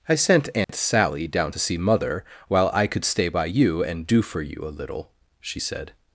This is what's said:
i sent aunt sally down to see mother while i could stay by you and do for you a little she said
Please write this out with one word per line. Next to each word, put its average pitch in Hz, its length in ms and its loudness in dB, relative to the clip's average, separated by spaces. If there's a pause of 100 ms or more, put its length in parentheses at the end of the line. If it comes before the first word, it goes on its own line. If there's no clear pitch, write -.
i 160 60 4
sent 156 400 4
aunt 104 180 -2
sally 82 540 0
down 78 240 -2
to 76 100 -8
see - 180 -2
mother 90 460 0 (240)
while 92 260 4
i 104 140 2
could - 180 -4
stay 90 240 0
by 85 180 0
you 90 360 2
and 82 240 -4
do 113 140 6
for 92 200 -4
you 71 240 -8
a 76 120 -10
little 78 320 -8 (320)
she - 180 -10
said - 360 -8 (200)